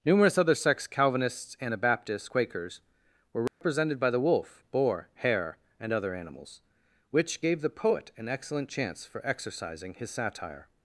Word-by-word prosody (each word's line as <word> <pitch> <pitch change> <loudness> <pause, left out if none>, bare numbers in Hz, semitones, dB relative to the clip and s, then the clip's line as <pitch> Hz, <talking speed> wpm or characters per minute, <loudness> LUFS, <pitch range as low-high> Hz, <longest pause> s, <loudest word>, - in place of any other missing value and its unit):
Numerous 190 +3 +7
other 165 -3 +7
sects 145 -2 +2
Calvinists, 130 -2 +1
Anabaptists, 120 -2 0
Quakers 110 -8 -2 0.5
were 115 - -1
represented 155 +2 0
by 130 -1 +4
the 125 0 +2
wolf, 165 +5 +1
boar, - - +1
hare, - - 0 0.2
and 110 0 -4
other 100 -4 -1
animals, 80 -7 -13 0.5
which 160 +2 +1
gave 165 0 +1
the 155 - +1
poet 220 0 0
an 115 0 -8
excellent 135 +1 -4
chance - - -4
for - - -11
exercising 85 +3 -5
his - - -9
satire. - - -6
130 Hz, 150 wpm, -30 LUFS, 115-155 Hz, 0.5 s, Numerous